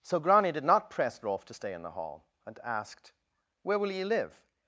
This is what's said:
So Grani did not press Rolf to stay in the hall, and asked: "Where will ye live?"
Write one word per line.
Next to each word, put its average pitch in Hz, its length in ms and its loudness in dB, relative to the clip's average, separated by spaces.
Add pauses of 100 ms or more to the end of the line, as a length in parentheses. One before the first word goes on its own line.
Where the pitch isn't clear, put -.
So 180 180 -2
Grani 185 320 6
did 143 120 -4
not 196 260 4
press 127 340 -2
Rolf 98 220 -2
to - 80 -18
stay 104 220 -8
in 85 100 -10
the 85 80 -8
hall, 80 340 -10 (220)
and 110 160 -14
asked: 110 500 -8 (500)
"Where 202 160 0
will 202 120 -2
ye 190 140 -6
live?" 196 400 -2 (240)